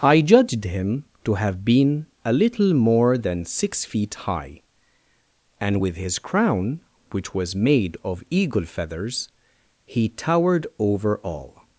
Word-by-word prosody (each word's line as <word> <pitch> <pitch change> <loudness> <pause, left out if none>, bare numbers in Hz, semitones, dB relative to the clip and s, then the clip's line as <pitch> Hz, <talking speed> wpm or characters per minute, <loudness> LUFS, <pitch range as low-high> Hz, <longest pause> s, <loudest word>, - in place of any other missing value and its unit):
I 150 +3 +8
judged 220 - +6
him 100 +9 -3 0.2
to 110 - +1
have 100 -2 -3
been 140 +7 +3 0.2
a - - +1
little 210 -4 +3
more 120 -1 +4
than 90 -6 -4
six 205 - -2
feet 105 -2 -4
high 80 -8 -7 1.0
and 100 -1 0
with 95 -3 -2
his 95 -2 -3
crown, 115 - 0 0.3
which 100 -4 -6
was 95 -1 -3
made 105 - +2
of 90 -1 -7
eagle 175 - 0
feathers, 85 +9 -6 0.6
he 115 -2 -1
towered 170 +7 +1
over 105 0 0
all. 75 -5 -11
110 Hz, 135 wpm, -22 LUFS, 95-145 Hz, 1.0 s, I